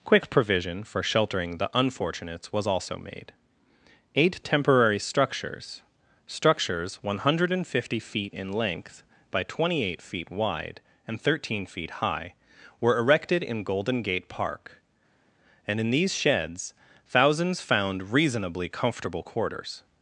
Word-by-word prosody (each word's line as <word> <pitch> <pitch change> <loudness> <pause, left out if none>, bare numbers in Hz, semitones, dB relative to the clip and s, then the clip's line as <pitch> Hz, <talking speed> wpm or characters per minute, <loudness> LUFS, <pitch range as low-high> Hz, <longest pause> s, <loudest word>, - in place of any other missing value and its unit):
Quick 210 -3 +5
provision 95 - +2
for 115 - -4
sheltering 95 -6 0
the - - -1
unfortunates 90 -10 -2
was 105 0 -2
also 95 -2 -1
made. - - -14 0.8
Eight 170 +7 +4
temporary 130 -8 +5
structures 95 - -2 0.4
structures, 95 - +1
one 100 0 -3
hundred 165 - +2 0.2
fifty 120 -3 -1
feet 105 -3 -5
in 95 0 -7
length 105 -5 -4 0.3
by - - 0
twenty 170 +2 -1
eight 90 - -2
feet 85 -4 -8
wide 100 -4 -3 0.3
and 115 0 -7
thirteen 135 - 0
feet 85 -3 -8
high, - - -3 0.5
were 120 +1 +4
erected 155 +8 +4
in 115 -3 -4
Golden 100 +6 -1
Gate 90 -3 -2
Park, - - -7 0.8
and 105 +1 -1
in 110 0 0
these 170 +10 +3
sheds 90 - 0 0.3
thousands 160 +7 +4
found 95 -1 0
reasonably 115 - +1
comfortable - - -3
quarters. - - -5
110 Hz, 130 wpm, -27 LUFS, 95-140 Hz, 0.8 s, Quick